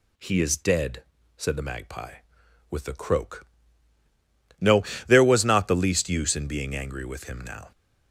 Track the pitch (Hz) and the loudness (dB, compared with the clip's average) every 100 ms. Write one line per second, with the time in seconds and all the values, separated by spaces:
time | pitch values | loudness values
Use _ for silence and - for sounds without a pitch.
0 | _ _ - 95 78 - - 85 67 - | _ _ -2 0 0 -2 0 0 0 -8
1 | _ _ _ _ - 71 69 60 - 55 | _ _ _ _ -6 -4 -6 -10 -12 -14
2 | 60 - _ _ _ _ _ 73 71 69 | -14 -18 _ _ _ _ _ -8 -8 -12
3 | - 76 58 - - _ _ _ _ _ | -2 -2 -2 -18 -20 _ _ _ _ _
4 | _ _ _ _ _ _ 98 104 101 - | _ _ _ _ _ _ 4 4 2 -12
5 | - 123 127 123 120 107 98 90 95 87 | 6 6 8 4 4 2 2 0 2 -2
6 | - 85 73 76 71 73 67 69 67 67 | -2 -2 -2 -4 -4 -6 -6 -8 -8 -10
7 | 64 65 - 62 60 - - _ _ _ | -10 -12 -12 -14 -14 -16 -18 _ _ _
8 | _ | _